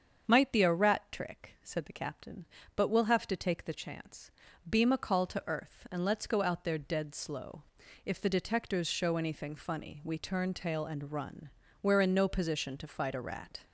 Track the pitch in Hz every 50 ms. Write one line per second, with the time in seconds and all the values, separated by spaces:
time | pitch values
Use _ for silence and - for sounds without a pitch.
0 | _ _ _ _ _ - 220 262 277 - - 214 190 175 170 170 208 208 202 -
1 | - _ - - - - - _ - - - _ _ - - 170 151 - - -
2 | - 147 151 _ - - - - 165 _ - - - - _ - 208 - 208 226
3 | 226 208 240 220 - - 196 - - 185 170 - - - 151 - - - 135 -
4 | - - - - - - _ _ - - - _ _ 170 226 220 233 247 262 254
5 | - - 196 180 185 - - - - - 160 - - - - - - - 185 175
6 | 175 190 220 - - - 233 208 190 180 175 - _ 165 160 156 143 _ 165 156
7 | 156 147 - - - - 147 127 - - - 151 147 _ _ _ - - - -
8 | _ - 185 - - 202 180 180 - - 226 233 - - 196 180 165 - - -
9 | 185 170 165 165 160 160 156 - 147 147 151 143 - - 160 151 - - - 147
10 | 147 165 165 160 - - 190 185 185 185 185 - - 175 160 156 156 - 160 143
11 | 143 143 151 147 131 - - - 156 143 - _ _ _ _ _ - 202 202 196
12 | 190 185 185 190 196 190 - 190 175 160 156 - - 143 131 147 - 147 - -
13 | 147 135 131 127 117 90 85 - - - - - - _